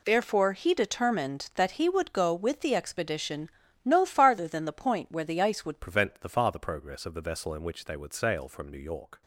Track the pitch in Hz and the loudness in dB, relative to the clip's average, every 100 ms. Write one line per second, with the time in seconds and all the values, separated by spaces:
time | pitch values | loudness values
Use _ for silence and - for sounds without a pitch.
0 | - 226 - 202 190 190 330 370 208 - | 4 2 4 4 4 2 0 2 0 2
1 | 240 208 135 139 - - 185 - 330 370 | 0 2 -2 -4 -6 0 0 2 0 2
2 | 349 - 175 175 214 294 311 208 - - | 0 2 2 2 -2 -2 0 0 -2 -6
3 | 160 156 - 151 156 _ _ _ 254 339 | -4 -4 -4 -6 -8 _ _ _ 4 4
4 | 381 - 269 226 165 160 156 - 262 202 | 4 6 6 6 -4 -4 -4 -4 -2 -2
5 | - 160 156 165 208 - 165 147 - 98 | -2 -6 -2 2 2 0 -6 -8 -2 0
6 | 101 - 101 - 113 - - 78 67 71 | 0 -2 -2 2 2 0 -6 -8 -8 -10
7 | - 82 82 80 - 78 85 - - 76 | -8 -6 -6 -6 -6 -6 -6 -8 -10 -10
8 | 73 - 117 85 67 - 71 71 73 80 | -10 -2 0 -2 -6 -12 -12 -10 -8 -8
9 | - - | -8 -20